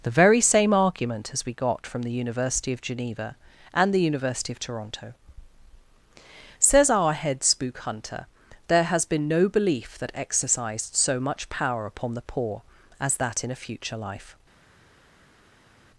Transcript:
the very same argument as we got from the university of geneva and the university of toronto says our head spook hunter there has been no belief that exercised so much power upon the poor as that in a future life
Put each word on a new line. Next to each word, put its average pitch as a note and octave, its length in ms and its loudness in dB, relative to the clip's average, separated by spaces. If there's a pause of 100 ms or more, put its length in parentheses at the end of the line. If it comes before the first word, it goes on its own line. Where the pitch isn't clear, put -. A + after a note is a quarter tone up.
the A#2 80 -2
very G3 300 8
same G#3+ 320 4
argument B2 580 0
as - 140 -8
we B2 80 -6
got A#2+ 320 -2
from - 160 -6
the A#2+ 100 -4
university B2 640 -2
of A#2+ 80 -8
geneva A#2+ 540 -6 (360)
and G3 220 2
the F#3+ 80 4
university C3+ 500 0
of A#2+ 60 -8
toronto A2 560 -10 (1500)
says C#4+ 300 6
our F#3 240 4
head D3 300 -4
spook - 360 0
hunter - 460 -10 (420)
there E3+ 180 6
has E3+ 200 0
been D3+ 240 0
no F3 220 4
belief F#3+ 480 0
that - 160 -8
exercised A#2+ 840 -4
so C3 240 0
much C#3 300 -6
power A#2+ 360 -2
upon A#2 280 -6
the A#2+ 100 -8
poor A2 380 -6 (360)
as C#3 180 -2
that A#2+ 280 -4
in A#2+ 60 -6
a B2+ 60 -6
future - 420 -10
life G2+ 420 -12 (1600)